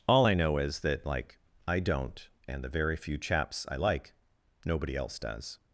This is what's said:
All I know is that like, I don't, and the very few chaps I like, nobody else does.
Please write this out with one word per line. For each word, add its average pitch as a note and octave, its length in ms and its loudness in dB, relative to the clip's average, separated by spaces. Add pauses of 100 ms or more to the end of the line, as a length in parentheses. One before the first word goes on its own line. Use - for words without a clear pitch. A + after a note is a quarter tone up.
All B2+ 200 8
I G#2 80 6
know D#2+ 240 4
is D2 220 -2
that D2 260 -2
like, C2+ 320 -6 (300)
I F2+ 120 2
don't, C#2 480 -2 (200)
and C2+ 160 -6
the B1+ 60 -8
very D#2+ 260 0
few D2 220 -6
chaps - 520 -2
I C#2 60 -4
like, E2 380 -2 (520)
nobody C#2+ 300 -2
else C2 240 -6
does. A1 400 -10 (140)